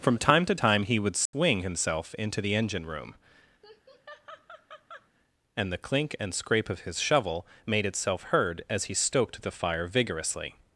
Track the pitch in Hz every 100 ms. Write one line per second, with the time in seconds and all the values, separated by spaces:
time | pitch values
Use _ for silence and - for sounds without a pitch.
0 | - 117 - 156 175 190 110 151 92 113
1 | 101 90 - 139 175 101 92 87 - 80
2 | - - 107 110 101 104 113 101 82 76
3 | 60 - _ - _ _ 415 440 - 539
4 | 605 587 - 640 _ 640 _ 587 _ 554
5 | _ _ _ _ _ - 95 90 - 135
6 | 151 - 101 - - 113 107 95 - 85
7 | - 147 95 82 - - - 107 101 -
8 | - 92 - 165 98 85 - 107 - 95
9 | - 143 110 - 98 - 87 82 87 120
10 | 117 82 - 85 78 - _